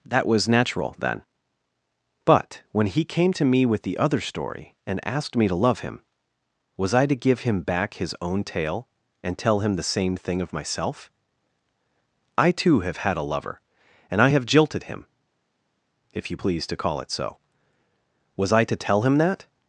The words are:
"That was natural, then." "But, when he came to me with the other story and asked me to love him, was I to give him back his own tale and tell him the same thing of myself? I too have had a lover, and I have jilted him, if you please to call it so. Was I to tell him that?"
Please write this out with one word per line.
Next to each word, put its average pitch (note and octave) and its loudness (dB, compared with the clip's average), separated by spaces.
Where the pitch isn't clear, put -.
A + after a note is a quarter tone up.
"That B2 0
was A2 2
natural, A#2 2
then." A#1+ -4
"But, - 2
when G#2+ 2
he C#3+ 0
came F3+ 0
to D#3+ 0
me B2+ 4
with A2 0
the F#2+ -4
other D3 0
story - -10
and G2 -6
asked C#3 -6
me A2+ 4
to F2+ 0
love G#2+ 0
him, A1+ -12
was F#2+ 0
I C3+ 4
to C#3+ 0
give B2+ 2
him G2+ 0
back F#2 -2
his E2+ -6
own F#2 -4
tale F2 -4
and F2+ -4
tell A2 2
him G#2 0
the E2 -4
same F#2 0
thing F2+ -4
of F2 -6
myself? E2 -6
I E3 4
too D3 4
have F2 -6
had F#2 -2
a D2 -4
lover, C#2+ -6
and G2 2
I C3 8
have C#3 2
jilted C#3 2
him, - -12
if - -8
you F2 -6
please F2 -2
to E2 -6
call D2+ -4
it - -10
so. - -8
Was G2 0
I A2+ 6
to A2+ -2
tell G#2 0
him C3+ 4
that?" F3 0